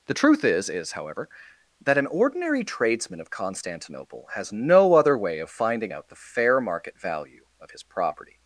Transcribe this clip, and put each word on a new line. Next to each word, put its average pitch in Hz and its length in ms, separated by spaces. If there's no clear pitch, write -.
The 135 80
truth 302 280
is 101 260
is, 82 240
however, 78 360
that 139 160
an 139 100
ordinary 285 560
tradesman 113 580
of 80 80
Constantinople 80 1040
has 101 200
no 175 420
other 147 220
way 87 220
of 80 100
finding 113 440
out 73 160
the - 80
fair 123 440
market 90 400
value 76 460
of 80 120
his - 120
property. 80 520